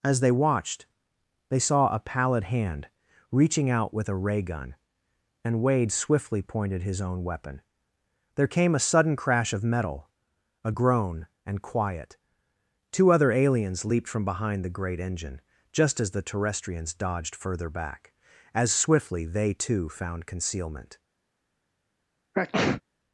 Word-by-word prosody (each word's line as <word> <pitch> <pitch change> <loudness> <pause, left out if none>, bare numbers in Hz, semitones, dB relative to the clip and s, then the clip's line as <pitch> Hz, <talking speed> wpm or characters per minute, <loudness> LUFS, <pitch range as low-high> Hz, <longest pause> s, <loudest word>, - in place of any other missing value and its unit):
As 140 -1 +3
they 130 -1 +5
watched, 145 +4 +1 0.6
they 130 - +2
saw 140 0 +4
a 110 - 0
pallid 125 -2 0
hand 95 -12 -3 0.4
reaching 150 +1 +4
out 115 -4 0
with 110 0 -3
a 100 - -2
ray 105 +2 -1
gun; 75 -8 -9 0.7
and 115 -1 0
Wade 130 -4 +3
swiftly 125 -5 +1
pointed 95 -2 -4
his 95 -1 -3
own 90 -2 -5
weapon. 80 -6 -8 0.7
There 140 -1 +3
came 175 0 +3
a 135 - +3
sudden 160 -2 +5
crash 120 -4 +1
of 110 -1 -3
metal, 115 -12 -2 0.6
a 110 - 0
groan 110 -9 +1 0.2
and 100 -1 -6
quiet. 95 -6 -4 0.7
Two 190 -1 +7
other 150 -6 +6
aliens 115 -9 +2
leaped 120 +1 0
from 110 -3 -3
behind 100 0 -3
the 90 0 -7
great 90 -2 -4
engine 85 -7 -8 0.3
just 155 -5 +3
as 105 -5 -1
the 100 -2 -4
Terrestrians 95 -5 -4
dodged 85 -2 -5
further 90 -3 -6
back; 75 - -9 0.4
as 115 -1 +3
swiftly, 105 - +3
they 105 +5 -1
too 95 -6 -2
found 85 -1 -8
concealment. 85 -5 -5
105 Hz, 140 wpm, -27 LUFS, 90-125 Hz, 0.7 s, Two